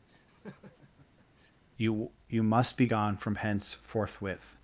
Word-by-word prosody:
You 110 +1 0 0.2
you 115 -1 +1
must 115 +3 +4
be 125 - +6
gone 105 -4 +1
from 105 0 -3
hence 100 -2 0
forthwith." - - -5
110 Hz, 105 wpm, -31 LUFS, 105-115 Hz, 0.2 s, be